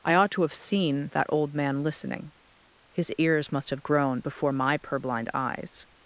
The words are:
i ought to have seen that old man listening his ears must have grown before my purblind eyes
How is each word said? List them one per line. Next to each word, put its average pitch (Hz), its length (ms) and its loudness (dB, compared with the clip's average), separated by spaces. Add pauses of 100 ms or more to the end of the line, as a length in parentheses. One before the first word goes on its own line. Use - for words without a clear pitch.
i 165 120 4
ought 196 160 6
to 196 100 0
have 160 120 2
seen 143 560 0
that 147 200 0
old 147 240 0
man 143 300 0
listening 151 480 -6 (600)
his - 260 -2
ears 160 340 2
must 139 200 -2
have 139 120 -4
grown 139 380 2
before 143 340 -2
my 135 240 2
purblind 127 560 -4
eyes - 540 -6 (180)